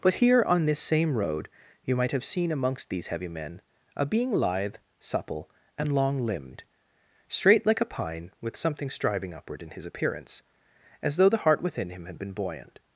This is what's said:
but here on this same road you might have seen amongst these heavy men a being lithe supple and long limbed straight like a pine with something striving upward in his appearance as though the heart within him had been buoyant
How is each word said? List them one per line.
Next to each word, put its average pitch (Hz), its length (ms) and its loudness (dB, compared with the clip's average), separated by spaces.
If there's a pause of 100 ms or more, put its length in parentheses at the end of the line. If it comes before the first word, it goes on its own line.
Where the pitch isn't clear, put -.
but 185 140 4
here 247 280 6
on 175 220 2
this 151 140 2
same 156 380 2
road 80 300 0 (380)
you 127 100 2
might 123 160 0
have 139 140 -2
seen 175 260 -2
amongst 131 380 -2
these 92 180 -4
heavy 87 200 -4
men 82 340 -8 (340)
a 147 100 0
being 233 260 0
lithe 101 440 0 (240)
supple 82 500 -4 (280)
and 147 160 -2
long 139 240 2
limbed 92 460 -4 (640)
straight - 380 4
like 220 160 2
a 233 40 2
pine 82 460 -6 (100)
with 113 160 -6
something 147 320 -2
striving 95 440 -2
upward 76 280 -10
in 82 80 -10
his 80 160 -10
appearance 87 560 -6 (600)
as 147 140 -2
though 185 140 8
the 214 80 4
heart 156 240 4
within 123 280 -2
him 90 160 -10
had 87 140 -10
been 98 140 -6
buoyant 90 460 -6 (160)